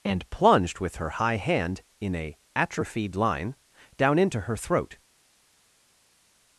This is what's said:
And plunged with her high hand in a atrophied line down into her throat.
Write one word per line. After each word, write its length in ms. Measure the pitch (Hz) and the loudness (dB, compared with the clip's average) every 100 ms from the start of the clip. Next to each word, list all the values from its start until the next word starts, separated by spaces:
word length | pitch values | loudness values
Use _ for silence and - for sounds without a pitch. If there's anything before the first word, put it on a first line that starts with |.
And 240 | 208 87 - | -2 -4 -4
plunged 500 | - 208 165 87 - | 4 6 6 4 -2
with 160 | 90 | -6
her 160 | - 82 | -4 -8
high 260 | - 113 113 | -2 0 0
hand 460 | 117 160 85 95 _ _ | 0 0 0 -4 _ _
in 160 | 101 | -4
a 220 | 87 78 - _ | -4 -6 -12 _
atrophied 600 | - 170 - 110 117 104 | -2 -2 -4 -6 -4 -4
line 400 | 92 110 73 92 135 _ _ - - | 0 0 0 -6 -8 _ _ -20 0
down 200 | 135 151 | 2 4
into 240 | 196 117 | 2 0
her 160 | 98 107 | -4 -6
throat. 420 | - 170 73 - _ _ _ _ _ _ _ _ _ _ _ _ _ _ _ | 0 -2 -2 -14 _ _ _ _ _ _ _ _ _ _ _ _ _ _ _